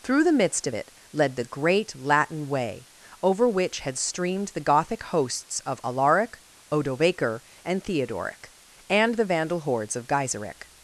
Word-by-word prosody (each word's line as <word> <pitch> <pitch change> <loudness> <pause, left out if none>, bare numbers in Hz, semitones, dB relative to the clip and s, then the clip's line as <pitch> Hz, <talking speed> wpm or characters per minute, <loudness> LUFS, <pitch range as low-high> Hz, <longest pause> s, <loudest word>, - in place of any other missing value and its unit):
Through 275 +5 +4
the 345 0 +5
midst 290 - +3
of - - -3
it - - -8 0.2
led 145 -4 +1
the 120 - -3
great 170 - +1
Latin 145 +2 +1
Way, 125 -7 -4 0.3
over 190 +7 +4
which 185 -6 0
had 135 -2 -6
streamed 185 +7 -1
the 165 - -7
Gothic 155 +9 +2
hosts 125 -3 -1
of - - -6
Alaric, 145 - +2 0.3
Odovaker, 150 -4 +1 0.2
and 185 +2 -2
Theodoric, 140 - -5 0.4
and 220 +5 +5
the 230 0 +2
Vandal 170 -2 0
hordes 120 -8 -2
of 120 -1 -8
Gaiseric. 125 -8 -3
155 Hz, 155 wpm, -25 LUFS, 130-190 Hz, 0.4 s, the